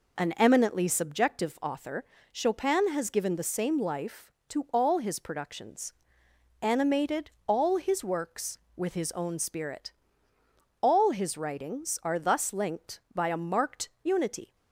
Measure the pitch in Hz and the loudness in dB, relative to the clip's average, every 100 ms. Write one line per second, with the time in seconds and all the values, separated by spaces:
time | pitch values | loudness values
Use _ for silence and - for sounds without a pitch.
0 | _ - 175 165 233 262 220 185 180 - | _ -2 -2 4 6 8 6 2 0 0
1 | 160 147 262 - 160 - 151 131 127 151 | -2 0 0 0 -6 -4 -8 -8 -6 -8
2 | - - _ - 233 214 269 330 403 294 | -8 -20 _ -2 0 0 2 2 2 0
3 | 220 208 190 170 165 - 233 311 185 143 | 0 0 0 -2 -2 -2 0 0 0 -4
4 | 190 - - _ _ 294 277 240 262 349 | -6 -12 -20 _ _ -6 0 2 2 2
5 | 208 170 - 147 143 - 107 - - _ | 0 -6 -6 -8 -8 -12 -16 -12 -14 _
6 | _ _ _ _ _ _ 214 247 277 277 | _ _ _ _ _ _ 0 2 2 2
7 | 294 302 302 _ - 214 320 370 330 381 | 0 -4 -6 _ -2 2 2 2 0 -2
8 | 202 175 170 - - - _ - 180 180 | 0 -4 -4 -8 -10 -10 _ -6 -4 -2
9 | 160 - 175 165 - 160 151 131 - _ | -4 -4 -4 -4 -6 -6 -6 -8 -14 _
10 | _ _ _ _ _ _ _ _ 240 359 | _ _ _ _ _ _ _ _ 4 6
11 | 427 214 185 151 151 143 143 254 330 - | 4 2 -2 -2 -6 -6 -6 -6 -6 -4
12 | 165 170 160 214 - 196 202 165 - - | -2 0 2 2 0 -2 -4 -4 -12 -18
13 | _ - 170 170 170 196 285 - - _ | _ -2 -2 -2 0 0 0 -4 -12 _
14 | 320 381 247 - - _ _ | -2 0 0 -6 -16 _ _